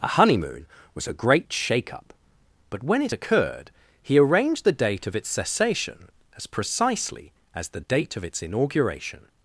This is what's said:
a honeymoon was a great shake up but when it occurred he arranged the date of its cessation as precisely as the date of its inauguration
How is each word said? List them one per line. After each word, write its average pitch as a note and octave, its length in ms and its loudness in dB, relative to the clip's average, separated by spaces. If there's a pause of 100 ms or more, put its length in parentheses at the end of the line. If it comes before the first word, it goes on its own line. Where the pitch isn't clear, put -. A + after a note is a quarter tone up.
a - 40 -4
honeymoon E2 580 2 (300)
was - 120 -8
a - 60 -8
great - 400 2
shake - 400 -2
up - 200 -18 (580)
but G2+ 120 -8
when A3 200 0
it C4 100 -2
occurred C#2+ 600 -2 (300)
he C3+ 160 4
arranged F#3 480 4
the F3+ 140 2
date G#2 300 0
of G2 80 -6
its G#2+ 140 -4
cessation - 840 -4 (260)
as - 80 -14
precisely - 880 -4 (220)
as E2+ 140 -8
the F2+ 120 -10
date C3 380 -2
of F#2 60 -6
its - 180 -8
inauguration G#2 840 -2 (160)